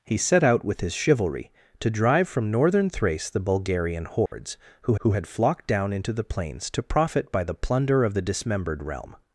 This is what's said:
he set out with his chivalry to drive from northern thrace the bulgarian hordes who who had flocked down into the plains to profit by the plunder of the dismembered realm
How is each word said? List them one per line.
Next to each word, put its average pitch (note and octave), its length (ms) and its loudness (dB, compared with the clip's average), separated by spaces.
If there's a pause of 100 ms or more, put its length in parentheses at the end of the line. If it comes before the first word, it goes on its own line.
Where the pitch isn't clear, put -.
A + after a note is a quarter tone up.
he A2 140 -2
set F3 260 4
out B2 220 4
with G2 160 -4
his E2+ 120 -4
chivalry F2+ 580 0 (280)
to A#2 120 0
drive B2 360 2
from A2 220 -2
northern F3 400 2
thrace E2 400 -2
the - 100 -2
bulgarian F#2 640 0
hordes - 520 -4 (260)
who A#2+ 160 2
who A2 120 4
had G2 160 0
flocked - 400 0
down G2+ 260 0
into G2 180 -4
the A2 120 -4
plains D2+ 480 -8
to B2+ 100 -2
profit D3+ 500 0
by F#2 120 0
the F2 100 -4
plunder C3+ 500 2
of G2 120 0
the G2 80 0
dismembered F2+ 600 -2
realm D2 360 -8 (160)